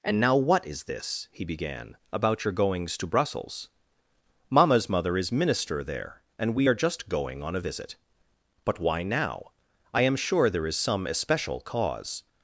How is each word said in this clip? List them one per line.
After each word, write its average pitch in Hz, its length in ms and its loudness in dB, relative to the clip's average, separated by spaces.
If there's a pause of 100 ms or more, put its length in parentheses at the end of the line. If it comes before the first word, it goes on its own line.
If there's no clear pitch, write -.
"And 104 160 2
now 127 160 6
what 143 300 4
is 73 200 -10
this," - 460 -8
he - 140 -8
began, 73 500 -6 (160)
"about 110 320 0
your 107 80 0
goings 92 460 0
to 92 80 -2
Brussels?" - 640 -2 (800)
"Mamma's 139 400 6
mother 90 260 2
is 92 160 0
minister 120 520 0
there, 69 400 -10 (140)
and 113 180 0
we 135 140 4
are 123 80 6
just 160 340 -2
going 69 340 -2
on 82 120 -4
a 92 60 -2
visit." 85 360 -6 (720)
"But 104 160 0
why 82 240 0
now? 101 480 -4 (400)
I 120 100 4
am 135 140 4
sure 139 340 2
there 82 160 0
is 80 100 -2
some 98 300 0
especial - 540 -2
cause." 71 640 -4 (180)